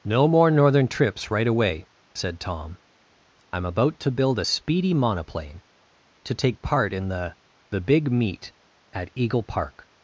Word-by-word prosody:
"No 120 +8 +4
more 165 +1 +6
northern 145 -3 +5
trips 110 -1 -1
right 110 +2 +1
away," 105 -7 +1 0.3
said 90 -2 -5
Tom. 85 -2 -8 0.7
"I'm 90 0 -3
about 95 - 0
to 140 - -1
build 130 -2 +1
a - - -1
speedy 180 +3 +1
monoplane, 85 - -2 0.6
to - - -4
take - - -1
part - - 0
in 95 0 -4
the 90 -2 -6 0.3
the 100 -3 -3
big 145 - +3
meet 120 -7 -2 0.4
at 90 - -7
Eagle 120 -2 -1
Park." - - -7
115 Hz, 155 wpm, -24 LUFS, 90-140 Hz, 0.7 s, more